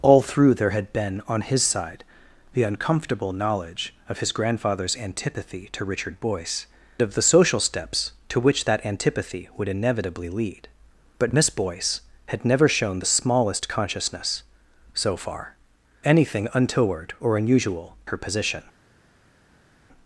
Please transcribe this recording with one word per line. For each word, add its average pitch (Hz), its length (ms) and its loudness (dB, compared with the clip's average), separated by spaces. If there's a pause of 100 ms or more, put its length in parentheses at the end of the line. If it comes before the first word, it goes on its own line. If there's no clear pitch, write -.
All 139 200 10
through 139 340 4
there 104 160 0
had 101 220 -4
been 101 340 -4
on 110 140 -2
his 131 220 -2
side 87 400 -4 (500)
the 123 100 2
uncomfortable 104 720 -2
knowledge 95 600 -4 (160)
of - 100 -6
his - 120 -2
grandfather's 107 680 -2
antipathy 98 760 -8
to 107 120 -6
Richard 95 340 -6
Boyce, 98 460 -6 (360)
of 101 120 0
the - 80 0
social 165 380 6
steps - 520 -4 (160)
to - 120 0
which 139 260 2
that 110 200 0
antipathy 101 600 -4 (100)
would 104 100 -4
inevitably 95 600 -2
lead. 98 380 -6 (500)
But 117 160 0
Miss 151 160 4
Boyce 92 520 -4 (260)
had - 180 -6
never 135 220 6
shown 95 320 0
the 90 80 -6
smallest 120 640 0
consciousness, - 720 -4 (500)
so 95 220 -2
far, - 400 -10 (500)
anything 139 480 4
untoward 107 680 0
or 113 160 2
unusual 107 680 0
her - 120 -6
position. 92 460 -4 (1400)